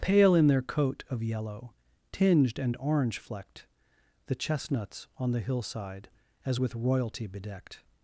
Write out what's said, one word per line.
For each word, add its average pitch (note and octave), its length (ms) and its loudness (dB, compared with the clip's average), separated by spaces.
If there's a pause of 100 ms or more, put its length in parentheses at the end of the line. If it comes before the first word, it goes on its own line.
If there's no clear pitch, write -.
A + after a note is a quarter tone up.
Pale G3 340 6
in D#3+ 120 8
their C3+ 160 4
coat C3+ 460 -2
of A#2+ 120 -4
yellow, A2 520 -6 (380)
Tinged D#3+ 460 4
and B2 220 -2
orange C#3 400 -2
flecked, - 460 -14 (600)
The C3 100 -4
chestnuts - 720 -6 (100)
on B2+ 140 -2
the A#2+ 80 0
hillside, G#2 720 -6 (360)
As B2+ 140 -2
with B2+ 160 -2
royalty A#2+ 540 -2
bedecked. G2 540 -12 (220)